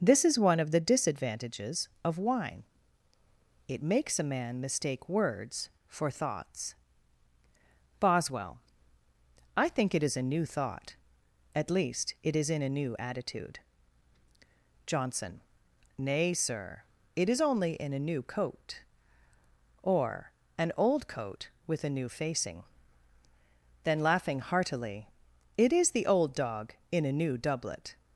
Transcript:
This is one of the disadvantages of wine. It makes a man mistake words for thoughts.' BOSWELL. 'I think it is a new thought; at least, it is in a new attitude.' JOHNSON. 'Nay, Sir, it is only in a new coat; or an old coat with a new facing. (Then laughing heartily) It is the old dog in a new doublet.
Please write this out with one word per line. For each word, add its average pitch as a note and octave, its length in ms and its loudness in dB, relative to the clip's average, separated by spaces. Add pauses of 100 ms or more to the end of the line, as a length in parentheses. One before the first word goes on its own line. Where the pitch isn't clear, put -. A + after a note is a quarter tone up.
This C4 220 8
is D#4 140 4
one F3+ 200 6
of D#3 120 0
the E3+ 80 4
disadvantages C3+ 1080 0 (160)
of E3 140 0
wine. G#3 460 -4 (1040)
It C3+ 160 -6
makes G3 340 0
a E3+ 60 -2
man B2+ 360 -4
mistake C3+ 480 -4
words C3 640 -4 (180)
for - 220 -4
thoughts.' - 640 -6 (1300)
BOSWELL. D#3 580 2 (1000)
'I C#4 140 4
think G#3+ 240 0
it E3 80 2
is D3 160 0
a B2+ 60 -2
new D3 200 0
thought; - 520 -6 (580)
at D3+ 160 -2
least, E3+ 540 -2
it D#3 120 0
is D3+ 140 2
in D#3 140 0
a C3+ 60 0
new C#3 280 -2
attitude.' B2 600 -8 (1300)
JOHNSON. B2+ 540 -4 (580)
'Nay, C#3+ 340 0
Sir, G2+ 480 -4 (340)
it F3+ 140 2
is B3 100 2
only A#3 340 2
in C#3+ 200 -4
a C3+ 60 -2
new D3 240 -2
coat; - 580 -6 (1000)
or C#3 480 0 (260)
an E3 200 0
old B3 300 2
coat - 440 -10 (160)
with D#3 160 -2
a D3 80 -2
new C3 180 -4
facing. G2+ 540 -6 (1200)
(Then D#3 160 2
laughing D#3+ 400 2
heartily) A#2+ 720 -4 (480)
It A#3+ 120 8
is E4+ 200 4
the A3 160 0
old E3+ 260 4
dog A2+ 400 -4 (180)
in E3 140 2
a C3+ 80 2
new D3 240 0
doublet. A#2+ 600 -4 (180)